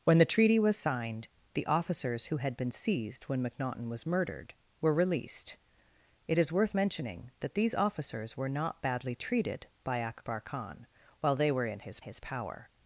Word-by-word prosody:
When 165 Hz, 0 st, +8 dB
the 165 Hz, -, +10 dB
treaty 225 Hz, +3 st, +6 dB
was 215 Hz, -1 st, +5 dB
signed, 115 Hz, -, 0 dB, 0.3 s
the -, -, -2 dB
officers 150 Hz, -7 st, +2 dB
who 155 Hz, -, -1 dB
had 135 Hz, -4 st, -3 dB
been 125 Hz, -1 st, -2 dB
seized 125 Hz, -, 0 dB
when 135 Hz, -2 st, -1 dB
Macnaghten 120 Hz, -1 st, -4 dB
was 115 Hz, +3 st, -5 dB
murdered 180 Hz, +2 st, -2 dB, 0.3 s
were 160 Hz, -1 st, +5 dB
released. 170 Hz, -3 st, 0 dB, 0.7 s
It 165 Hz, +1 st, +3 dB
is 160 Hz, -2 st, +4 dB
worth 205 Hz, +4 st, +2 dB
mentioning 175 Hz, -, -2 dB
that -, -, -5 dB
these 225 Hz, +3 st, +2 dB
officers 145 Hz, -, 0 dB
were 135 Hz, +1 st, -2 dB
not 150 Hz, +4 st, -3 dB
badly 125 Hz, -1 st, -2 dB
treated 230 Hz, -, -2 dB, 0.2 s
by 125 Hz, -2 st, -1 dB
Akbar 115 Hz, -1 st, -6 dB
Khan -, -, -9 dB, 0.3 s
while 145 Hz, -2 st, +3 dB
they 150 Hz, +1 st, +3 dB
were 125 Hz, -3 st, +1 dB
in 105 Hz, -2 st, -6 dB
his -, -, -4 dB
his -, -, -8 dB
power. -, -, -8 dB
140 Hz, 175 wpm, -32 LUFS, 120-175 Hz, 0.7 s, the